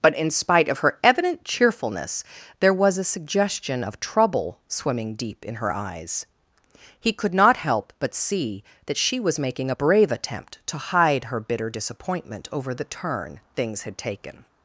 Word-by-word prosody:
But 160 0 +7
in 160 0 -1
spite 165 +1 +5
of - - -1
her 145 - +3
evident 340 +8 +5
cheerfulness 240 -3 +1 0.4
there 190 0 +7
was 195 0 +4
a 190 - -1
suggestion 180 -7 -1
of 105 -2 -8
trouble 220 +1 +1
swimming 115 -6 -3
deep 110 -2 -8
in 105 - -8
her 110 -3 -2
eyes; 90 -5 -6 0.7
he 225 - +2
could 210 -2 -3
not 205 +6 +8
help - - -1
but - - -3
see 110 - -3 0.2
that 145 - -4
she 255 - +2
was 165 -8 0
making 130 -1 -3
a - - 0
brave 190 +11 +5
attempt - - -7
to - - -4
hide 165 -7 +3
her 115 -3 -5
bitter 110 0 -4
disappointment 120 - -6
over 135 -3 -4
the - - -6
turn - - -6 0.2
things 110 -3 -3
had - - -11
taken. - - -9
150 Hz, 170 wpm, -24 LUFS, -, 0.7 s, not